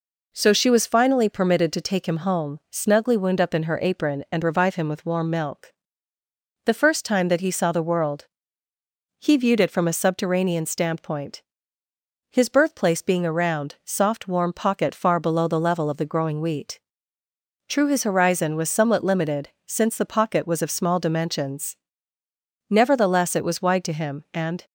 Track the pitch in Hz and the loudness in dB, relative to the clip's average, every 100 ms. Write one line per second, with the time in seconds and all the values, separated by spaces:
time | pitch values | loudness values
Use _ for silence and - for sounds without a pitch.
0 | _ _ _ - 214 208 254 240 - 226 | _ _ _ 0 2 4 4 4 4 2
1 | 254 269 214 - 180 175 165 175 - 190 | 4 4 2 2 2 2 2 -2 -4 -4
2 | - 160 185 180 147 147 _ - - 214 | -2 -4 -2 -2 -4 -10 _ -6 2 2
3 | 226 226 185 185 175 165 160 185 180 185 | 2 0 0 0 0 0 -2 -2 -2 -2
4 | 151 143 - 170 165 165 185 - 156 151 | -4 -4 -6 -2 0 0 0 0 -4 -4
5 | 170 170 165 165 147 - - _ _ _ | -4 -4 -2 -2 -4 -8 -20 _ _ _
6 | _ _ _ _ _ _ - 220 302 320 | _ _ _ _ _ _ -4 2 2 0
7 | - 202 175 170 185 - 175 170 160 170 | -2 0 2 0 -2 -2 -2 0 -2 -2
8 | 151 147 _ _ _ _ _ _ _ _ | -2 -4 _ _ _ _ _ _ _ _
9 | _ _ - 294 240 233 180 - 170 160 | _ _ 0 2 4 2 2 0 -2 0
10 | 190 180 190 185 185 170 160 - 170 165 | -2 0 -2 0 0 -2 -4 -4 -4 -4
11 | - 151 143 - _ _ _ _ _ _ | -6 -8 -8 -16 _ _ _ _ _ _
12 | _ _ _ - 240 269 311 - 175 165 | _ _ _ 0 4 4 2 2 0 0
13 | - 185 170 160 175 156 143 - - - | 0 0 0 0 0 -2 -6 -12 -10 0
14 | 202 226 - 180 175 - 202 196 156 - | 0 0 -4 -2 -2 0 -2 0 -2 0
15 | 180 175 160 165 165 165 170 170 151 147 | 0 2 0 0 0 0 0 0 -2 -4
16 | 151 165 160 151 165 147 - - _ _ | -4 -2 -2 -2 -4 -6 -8 -18 _ _
17 | _ _ _ _ _ _ _ - 294 269 | _ _ _ _ _ _ _ 0 0 0
18 | 220 185 180 180 156 156 160 - 226 202 | 0 2 2 2 -2 -2 -2 2 2 2
19 | 180 190 156 143 147 _ - - 226 - | 2 0 0 -4 -8 _ -10 -2 0 0
20 | 208 226 220 170 - 165 156 - 175 180 | -2 0 0 -2 -2 -4 -2 -2 0 0
21 | 170 160 165 - 139 139 - - _ _ | 0 -2 -2 -4 -6 -8 -10 -12 _ _
22 | _ _ _ _ _ _ _ 202 240 269 | _ _ _ _ _ _ _ 2 4 4
23 | 196 180 175 170 143 170 185 185 180 156 | 4 2 0 -2 -2 -2 0 0 -2 -6
24 | 151 143 _ 170 165 175 _ | -6 -8 _ -6 -6 -6 _